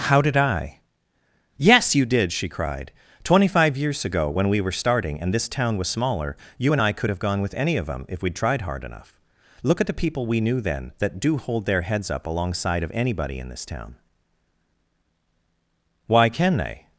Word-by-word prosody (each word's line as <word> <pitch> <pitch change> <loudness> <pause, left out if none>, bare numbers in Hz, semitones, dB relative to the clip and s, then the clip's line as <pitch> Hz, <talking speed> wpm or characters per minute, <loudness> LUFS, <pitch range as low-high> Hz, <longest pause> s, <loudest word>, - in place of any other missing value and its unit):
"How 140 0 +6
did 150 -1 +1
I" 140 -1 +1 0.8
"Yes, 215 - +7
you 140 -2 +4
did!" 115 -8 +1
she - - -3
cried. - - -6 0.3
"Twenty 195 +3 +6
five 160 -6 +3
years 145 0 -2
ago 85 -6 -1
when 95 +6 0
we 105 +1 +2
were 95 -1 -2
starting 95 -6 -1
and 90 +2 -2
this 115 0 0
town 115 -3 -2
was 90 -2 -3
smaller, 90 - -2 0.2
you 140 +4 +2
and 150 - +3
I 105 -3 +3
could 110 - -3
have 100 -3 -3
gone 100 -1 -1
with 100 0 -5
any 165 -2 0
of - - -4
'them 70 -3 -8
if 90 - -9
we'd 90 -3 -3
tried - - 0
hard - - -7
enough. - - -16 0.5
Look 170 +4 +2
at - - +2
the 205 - -2
people 155 -10 -4
we 115 0 0
knew 120 +3 0
then 70 - -5
that 100 -2 -3
do 155 +1 +1
hold 115 -4 -4
their 95 -3 +1
heads 105 0 -4
up - - -6
alongside 85 +1 -2
of 80 - -6
anybody 85 - -3
in 65 0 -11
this - - -10
town! - - -12 2.1
WHY 115 +1 +6
can 175 +8 +1
they? - - -6
110 Hz, 205 wpm, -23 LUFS, 90-140 Hz, 2.1 s, Yes